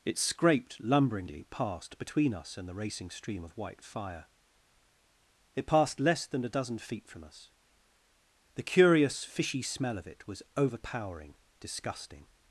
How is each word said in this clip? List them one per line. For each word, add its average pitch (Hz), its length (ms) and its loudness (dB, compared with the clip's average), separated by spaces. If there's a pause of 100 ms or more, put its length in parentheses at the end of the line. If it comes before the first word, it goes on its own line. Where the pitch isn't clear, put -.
It - 140 -2
scraped - 640 2
lumberingly 107 680 2
past, 101 480 -6
between 143 340 0
us - 240 -10
and 92 100 -10
the 90 60 -10
racing 101 380 -8
stream 98 320 -10
of 82 140 -14
white 101 240 -8
fire. 92 440 -10 (1300)
It - 140 -4
passed 156 320 4
less 156 260 2
than 131 180 -2
a 120 60 -4
dozen 120 300 -2
feet - 280 -8
from 85 160 -16
us. - 280 -20 (1040)
The 135 80 -8
curious 165 600 6
fishy - 380 -4
smell 120 360 -4
of 87 100 -10
it - 200 -16
was 98 160 -10 (120)
overpowering, 107 800 -2 (240)
disgusting. - 680 -10 (240)